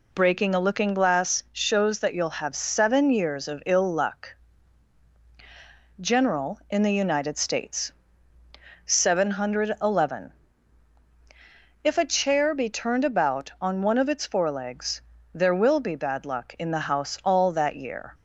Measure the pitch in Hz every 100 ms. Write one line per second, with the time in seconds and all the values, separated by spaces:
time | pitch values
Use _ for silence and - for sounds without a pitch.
0 | _ - 185 180 202 185 185 202 208 190
1 | 185 180 185 - - - - 214 214 208
2 | 202 175 165 - 151 - - - 220 262
3 | 285 233 165 143 143 147 - 185 190 160
4 | 123 - - - _ _ _ _ _ _
5 | _ _ - - - - - - _ -
6 | 180 240 262 151 135 208 _ 208 208 202
7 | 190 147 143 151 - 143 - - - _
8 | _ _ _ - - - - - - -
9 | 196 175 202 196 208 208 214 208 208 190
10 | 147 123 73 _ _ _ _ _ _ _
11 | _ _ - - - - _ _ 302 320
12 | 330 - 277 285 294 294 233 - 233 247
13 | 285 202 147 131 - - 185 190 196 240
14 | 269 294 - 196 160 139 123 127 - -
15 | - - - - 180 180 233 302 226 151
16 | 143 135 143 127 - - 170 160 147 143
17 | 139 - 190 185 185 160 147 - 131 -
18 | - -